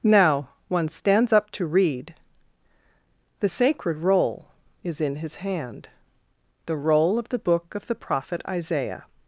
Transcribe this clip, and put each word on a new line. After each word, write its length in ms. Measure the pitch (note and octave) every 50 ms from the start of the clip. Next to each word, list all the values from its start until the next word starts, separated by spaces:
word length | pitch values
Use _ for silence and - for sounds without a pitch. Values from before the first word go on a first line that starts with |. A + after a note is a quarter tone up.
| -
Now 460 | G#3+ G#3+ G3+ F#3 D#3+ C#3+ C#3 C#3 - _ _ _
One 220 | _ F3+ F3 E3 D3+
stands 420 | - - _ G3+ G3 G#3+ B3 A3+
up 200 | A3 G#3 - _
to 160 | - - F#3
read. 480 | D#3 D3+ F#3+ G3 E3 C3+ B2+ - - - _ _ _ _ _ _ _ _ _ _ _ _ _ _ _ _ _ _ _ _ _ _ _ _ _
The 100 | -
sacred 500 | F#3+ - - A#3+ C4+ D4+ - - F3 D#3
Roll 500 | D3+ E3 F#3 G3 F#3 D3 A#2 G#2+ - - _ _ _ _ _ _ _
is 200 | - F3+ D#3 -
in 160 | D#3+ C#3+ C#3
His 200 | D3+ D#3+ D#3 -
hand; 520 | - F#3 G3 F#3+ E3+ C3+ B2 G#2+ - D3+ - _ _ _ _ _ _ _ _ _ _ _ _ _ _ _
the 100 | - D#3+
Roll 420 | D3 C#3 D#3 D#3 D3+ D#3+ F3 G#3+ A#3
of 80 | A3+
the 120 | - C4 A#3
Book 360 | _ F3+ E3+ E3+ _ _ -
of 120 | G3+ -
the 80 | - A3+
prophet 460 | - - - D#3+ C3+ - - F3 E3 -
Isaiah. 600 | - F3+ F3+ D#3+ - E3+ C#3+ C3 G#2+ F2 - - _ _ _ _